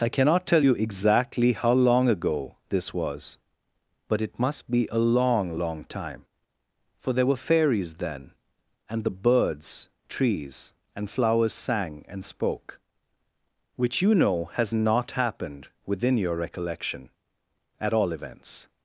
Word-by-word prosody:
I 115 - +2
cannot 155 +8 +3
tell 165 -5 +5
you 135 -2 +6
exactly 110 +4 +2
how 120 0 +2
long 125 0 +5
ago 75 - -1
this - - -1
was, - - -3 0.7
but 110 0 0
it 110 - -6
must 130 0 -1
be 120 -1 +2
a 115 - -1
long, 115 -7 +2
long 80 -3 -4
time, - - -9 0.7
for 130 - -2
there 125 0 +2
were 130 -1 0
fairies 125 - +2
then, 70 -5 -7 0.6
and 115 0 -4
the 110 -3 -2
birds, 95 - +1 0.2
trees, 75 - -1 0.2
and 105 0 -6
flowers 115 -2 +2
sang 95 - -1
and 95 0 -9
spoke, 100 - -4 0.9
which 120 0 0
you 205 +4 +5
know 90 - +3
has 115 -2 +1
not 110 +2 +1
happened 100 - -4 0.2
within 120 +6 +1
your 90 -5 -1
recollection, 85 -6 -5 0.7
at 105 +1 -1
all 100 -6 +2
events. 80 - -5
110 Hz, 140 wpm, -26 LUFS, 90-125 Hz, 0.9 s, you